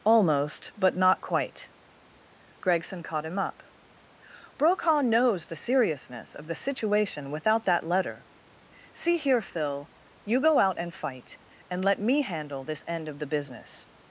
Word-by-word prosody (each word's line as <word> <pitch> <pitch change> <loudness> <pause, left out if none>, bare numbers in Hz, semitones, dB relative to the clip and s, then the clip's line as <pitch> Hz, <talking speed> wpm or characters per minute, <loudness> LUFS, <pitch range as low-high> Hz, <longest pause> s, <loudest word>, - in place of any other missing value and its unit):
"Almost 160 -10 +4
but 190 -3 +2
not 185 0 +4
quite," - - -3 0.9
Gregson 175 0 0
caught 155 -2 -4
him 160 +4 -6
up. 195 - -3 1.0
"Brokaw 320 0 +3
knows 235 - +3
the 165 - -8
seriousness 160 - 0
of 150 - -11
the 165 - -3
situation 210 - 0
without 215 +10 +1
that 175 - +3
letter. 180 +3 -1 0.7
See 345 0 +3
here, 270 -6 +2
Phil 145 -6 -5 0.3
you 240 +5 +2
go 315 0 +5
out 190 -2 +3
and 170 0 -4
fight, 130 -6 -7 0.3
and 180 +1 -3
let 200 0 +3
me 255 +8 +2
handle 150 - -6
this 155 +2 -5
end 165 -2 -4
of 145 -1 -10
the 150 - -5
business. 145 -4 -2
180 Hz, 150 wpm, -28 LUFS, 155-225 Hz, 1.0 s, go